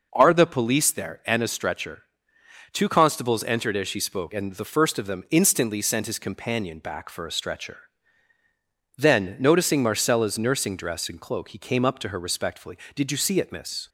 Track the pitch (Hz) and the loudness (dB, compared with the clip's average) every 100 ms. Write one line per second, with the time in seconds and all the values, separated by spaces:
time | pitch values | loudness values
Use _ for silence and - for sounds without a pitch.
0 | _ 117 147 170 165 131 117 139 - - | _ 6 6 8 4 2 2 2 2 -2
1 | 90 - - 113 113 - 95 87 85 73 | -10 -8 -2 0 0 -2 -4 -4 -8 -14
2 | _ _ _ _ _ - - - 202 180 | _ _ _ _ _ -20 -12 -2 2 6
3 | 156 - 123 113 - 117 120 101 92 104 | 6 4 0 0 0 -2 0 -2 -4 -6
4 | - 101 85 104 98 92 107 151 156 - | -6 -6 -6 -6 -8 -8 -4 2 2 0
5 | 98 92 - 160 196 - 117 104 - 113 | -6 -8 2 4 4 2 0 -2 -2 -2
6 | 107 107 107 95 - 117 92 80 87 78 | -4 -6 -6 -6 -4 -4 -4 -10 -10 -10
7 | - - 82 - 90 78 - - - _ | -12 -12 -6 -6 -6 -8 -10 -16 -20 _
8 | _ _ _ _ _ _ _ _ _ - | _ _ _ _ _ _ _ _ _ 2
9 | 151 117 92 113 135 175 175 151 113 104 | 4 4 2 2 4 4 4 2 2 2
10 | - 117 107 110 113 135 110 92 87 82 | 2 2 2 0 -2 0 -4 -6 -6 -6
11 | - 87 - 107 - - - 127 127 131 | -8 -10 -8 -8 -8 -16 -2 0 0 -2
12 | 104 98 87 - 95 - - 90 - - | -8 -6 -6 -4 -4 -6 -18 -16 -12 -4
13 | 139 143 - 185 - 85 - - - | -4 -2 0 0 -2 -8 -10 -12 -12